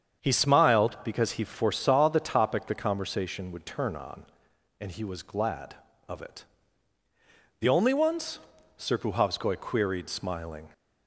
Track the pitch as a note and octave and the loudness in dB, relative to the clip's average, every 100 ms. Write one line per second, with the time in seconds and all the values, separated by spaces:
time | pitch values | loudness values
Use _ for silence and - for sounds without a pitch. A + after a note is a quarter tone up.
0 | _ _ C#3+ B2+ C#3 C#3+ D#3 A2 A2+ - | _ _ 0 2 6 6 8 6 4 0
1 | - D3 A2+ - - - A2 - - C3+ | -6 -2 -2 -2 -6 0 0 2 4 6
2 | D#3 D#3 - B2+ A2 A2 - G#2+ A2 G2 | 6 2 0 2 2 0 -4 -4 -2 -2
3 | F#2+ G#2 F#2 - F2+ F2 - - B2+ D#2 | -2 -4 -4 -6 -8 -10 -10 -6 -6 -6
4 | C2+ D#2+ - _ _ _ _ _ G2+ F2 | -12 -14 -18 _ _ _ _ _ -12 -8
5 | G#2 F#2 - G2+ A2 D2 C#2 - _ _ | -8 -8 -6 -2 -2 -4 -12 -18 _ _
6 | - F2+ - - - _ _ _ _ _ | -14 -12 -12 -16 -20 _ _ _ _ _
7 | _ _ _ _ _ _ B2 D3 A3+ C#4 | _ _ _ _ _ _ 2 4 4 2
8 | D#4 E4 - - - _ _ _ - A#2 | 0 -2 -8 -12 -18 _ _ _ -4 -2
9 | A#2 F#2+ G2+ - G#2+ F2+ - A#2 G2+ F#2 | -2 0 0 0 -4 -4 -2 0 0 -2
10 | E2+ - F#2+ E2+ E2 D#2 D2+ _ _ _ | -8 -8 -6 -6 -8 -12 -16 _ _ _